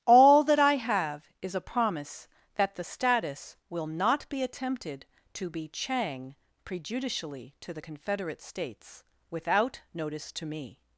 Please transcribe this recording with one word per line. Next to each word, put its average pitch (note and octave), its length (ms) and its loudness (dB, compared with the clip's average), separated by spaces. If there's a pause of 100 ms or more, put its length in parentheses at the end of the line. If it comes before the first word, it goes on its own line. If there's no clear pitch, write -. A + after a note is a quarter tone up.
All C4+ 380 10
that D4 160 4
I C#4+ 160 6
have F#3+ 520 -2 (140)
is F#3 140 -6
a F3+ 60 0
promise F#3+ 640 -4 (280)
that G3 200 0
the F3+ 80 -8
status G#3+ 760 -2 (120)
will E3 180 -4
not F#3+ 420 0
be C4+ 140 -4
attempted B3+ 640 -6 (300)
to F3 160 -6
be D#3 180 -8
chang C#3 680 -6 (300)
prejudicially E3 960 -8
to F3 120 -12
the D3+ 80 -8
Confederate E3 640 -6
States - 600 -10 (260)
without F#3 600 0
notice D#3 400 -8
to - 140 -10
me. D3 340 -10 (180)